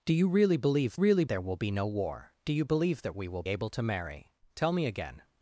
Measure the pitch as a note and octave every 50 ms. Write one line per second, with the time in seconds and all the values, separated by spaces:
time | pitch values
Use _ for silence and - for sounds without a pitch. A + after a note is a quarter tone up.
0 | _ - D#3+ E3 F#3 F#3+ E3+ G3+ G#3 G3 F3 C#3 A#2 C#3 C#3 D3 C#3 A2+ - -
1 | G3 G#3 G3+ F#3 E3 B2+ G#2+ F#2 F2+ F#2+ F#2+ F2+ A2+ G#2 G2+ G2+ G2 G#2 G#2 G#2
2 | F#2+ D#2+ - A2+ - - _ _ _ D#3 D3+ D3+ D3+ C3 D#3 D#3 E3+ F3+ D#3+ -
3 | - G2 - G2 F#2+ F2 F2+ F2+ E2+ F#2+ G2+ F#2+ A2+ G#2+ - - A#2 A2 G#2 F2+
4 | E2+ D#2 D2 D2 - _ _ _ _ _ _ - D#3 D#3+ F3 F3+ D#3+ A#2+ F#2+ -
5 | E2+ C#2 A#1+ - - _ _ _